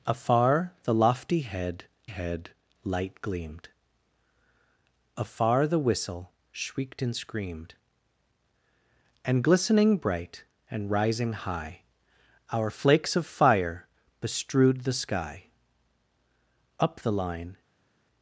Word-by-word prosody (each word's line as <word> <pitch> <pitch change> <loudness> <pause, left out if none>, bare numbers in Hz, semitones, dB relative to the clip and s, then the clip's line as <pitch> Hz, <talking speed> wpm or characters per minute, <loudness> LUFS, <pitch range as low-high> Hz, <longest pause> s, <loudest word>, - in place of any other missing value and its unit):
Afar 125 +8 +3
the 120 - +1
lofty 125 +9 +3
head 90 - -6 0.2
head 85 -5 -7 0.3
light 95 0 -4
gleamed; 85 -5 -8 1.5
Afar 120 +5 +2
the 165 +2 +1
whistle 90 - -2 0.2
shrieked 135 0 -7
and 120 -2 -2
screamed; 90 -9 -8 1.5
And 125 -1 +2
glistening 210 - +6
bright, 90 - -5 0.3
and 105 -2 -6
rising 110 +3 +1
high, 85 -6 -7 0.7
Our 110 -2 -1
flakes 145 - +4
of 170 -4 +1
fire 90 -4 +3 0.3
bestrewed 130 -1 +2
the 130 - 0
sky, 95 - -4 1.3
Up - - 0
the 115 - -1
line. 90 -1 -5
110 Hz, 95 wpm, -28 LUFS, 90-130 Hz, 1.5 s, glistening